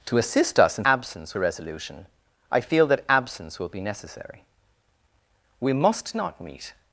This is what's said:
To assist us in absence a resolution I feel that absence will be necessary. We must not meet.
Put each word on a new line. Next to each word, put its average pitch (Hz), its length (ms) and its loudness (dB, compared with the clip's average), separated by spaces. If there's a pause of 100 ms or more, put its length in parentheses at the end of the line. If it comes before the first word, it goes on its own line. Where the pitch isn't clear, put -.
To 117 120 2
assist - 420 2
us 87 180 6
in 104 80 -6
absence 123 500 -2
a 104 40 -4
resolution 82 680 -6 (440)
I 123 100 2
feel 160 260 4
that 139 220 2
absence 123 500 0
will 87 100 -6
be 98 120 -10
necessary. - 640 -12 (1160)
We 131 120 0
must 180 420 0
not 196 260 -6
meet. 73 320 -14 (200)